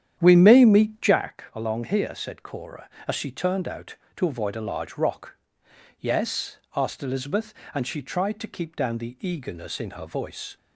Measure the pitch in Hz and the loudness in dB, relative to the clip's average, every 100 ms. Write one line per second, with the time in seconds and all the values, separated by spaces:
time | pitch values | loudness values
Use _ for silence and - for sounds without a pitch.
0 | _ _ 175 175 190 254 240 202 214 - | _ _ 6 10 10 10 10 6 4 -2
1 | 226 156 - - - 117 110 113 120 208 | 0 0 0 -14 -14 -6 -4 -4 -2 -2
2 | 101 - - 90 - 92 82 - - - | -2 -8 -12 -12 -12 -12 -12 -16 -18 -12
3 | - - 143 - 185 190 165 80 85 - | -8 -6 -8 -4 -2 -2 -6 -10 -14 -20
4 | _ - 170 120 101 110 107 80 82 - | _ -4 -4 -2 -4 -4 -6 -6 -6 -2
5 | 151 - - _ _ _ _ _ _ _ | -2 -4 -20 _ _ _ _ _ _ _
6 | 120 127 233 - - - _ - 131 - | -2 -2 -2 -8 -10 -16 _ -4 -4 -6
7 | 139 131 135 196 - - - 143 127 151 | -6 -6 -4 -4 -6 -18 -10 -6 -6 -8
8 | 135 180 202 214 - - 165 - 123 117 | -6 -4 -4 -6 -12 -8 -10 -4 -4 -4
9 | 120 - 185 170 107 85 87 - 107 82 | -8 -8 -6 -6 -8 -10 -10 -8 -8 -10
10 | 82 123 101 - - - _ | -8 -8 -8 -10 -16 -16 _